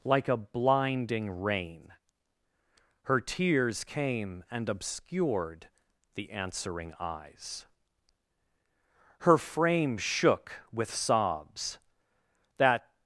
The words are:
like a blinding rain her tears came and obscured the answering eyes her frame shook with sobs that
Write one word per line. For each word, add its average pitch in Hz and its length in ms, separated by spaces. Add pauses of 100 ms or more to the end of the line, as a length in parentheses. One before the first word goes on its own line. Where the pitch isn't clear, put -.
like 131 240
a 127 100
blinding 120 920
rain 90 640 (1080)
her 131 160
tears 127 640
came 110 680
and 117 180
obscured 101 1000 (480)
the - 160
answering 90 680
eyes 78 680 (1500)
her 170 180
frame 156 600
shook - 560 (180)
with 113 220
sobs 90 840 (760)
that 127 340 (160)